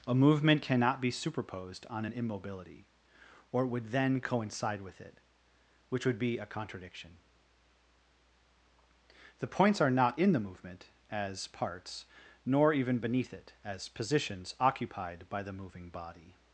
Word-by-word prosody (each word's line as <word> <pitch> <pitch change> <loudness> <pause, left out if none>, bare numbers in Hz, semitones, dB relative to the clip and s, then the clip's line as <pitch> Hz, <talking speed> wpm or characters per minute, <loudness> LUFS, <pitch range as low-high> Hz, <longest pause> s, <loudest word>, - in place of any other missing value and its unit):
A 125 - +2
movement 150 +2 +7
cannot 130 +1 +3
be 125 -1 +1
superposed 95 - -6
on 110 -1 -5
an 110 +1 -5
immobility, 100 -6 -8 0.7
or 125 +1 +2
it 130 - -1
would 120 -3 -5
then 130 0 +3
coincide 110 -4 -3
with 95 -3 -15
it, - - -19 0.7
which 130 0 -3
would 130 -2 +1
be 120 -1 0
a 105 - -9
contradiction. 95 -5 -11 2.3
The - - -4
points 200 +2 +5
are 155 -4 +5
not 125 +1 +4
in 190 +2 +6
the 145 - +3
movement, 90 -3 -12 0.2
as 100 -4 -5
parts, - - -7 0.4
nor 145 +4 +6
even 130 -3 +2
beneath 120 +1 -1
it, - - -16
as - - -8
positions 100 -12 -2
occupied 120 -9 -1
by 100 0 -4
the 100 0 -10
moving 90 -2 -14
body. 85 0 -14
120 Hz, 145 wpm, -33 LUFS, 95-130 Hz, 2.3 s, movement